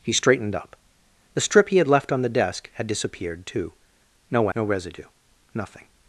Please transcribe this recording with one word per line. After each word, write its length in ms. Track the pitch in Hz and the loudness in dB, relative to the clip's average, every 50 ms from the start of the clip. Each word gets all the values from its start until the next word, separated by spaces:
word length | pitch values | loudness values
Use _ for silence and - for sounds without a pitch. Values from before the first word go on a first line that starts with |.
He 100 | - 120 | -4 -2
straightened 440 | 110 - - 139 127 127 110 104 98 | -2 2 4 4 4 4 2 -6 -6
up. 200 | 85 - - - _ _ _ _ _ _ _ _ _ _ _ _ | -6 -8 -12 -20 _ _ _ _ _ _ _ _ _ _ _ _
The 80 | 143 | -6
strip 280 | - - - 214 202 - | -4 4 4 4 6 6
he 80 | 196 | 4
had 100 | 185 165 | 2 4
left 240 | 135 143 139 - - | 6 4 2 2 0
on 100 | 143 127 | -2 -2
the 80 | 127 120 | -2 0
desk 400 | 113 123 101 90 87 - - - _ | 0 0 0 0 -2 -10 -16 -14 _
had 140 | - 117 | -8 -6
disappeared, 580 | 110 110 - - 117 - - 98 85 82 85 92 | -4 -4 -4 -4 -6 -8 -6 -8 -8 -8 -8 -12
too. 280 | - - 110 85 82 - _ _ _ _ _ _ _ _ _ _ _ | -6 -6 -6 -6 -6 -10 _ _ _ _ _ _ _ _ _ _ _
No 200 | 123 120 110 98 92 | 0 0 0 0 0
no 100 | 113 110 | -2 0
residue. 440 | 104 101 95 87 87 - - - - _ _ _ _ _ _ _ _ _ | 0 -2 -2 -4 -10 -14 -14 -20 -20 _ _ _ _ _ _ _ _ _
Nothing. 320 | 113 98 - - - - _ _ _ _ | -8 -8 -8 -12 -20 -20 _ _ _ _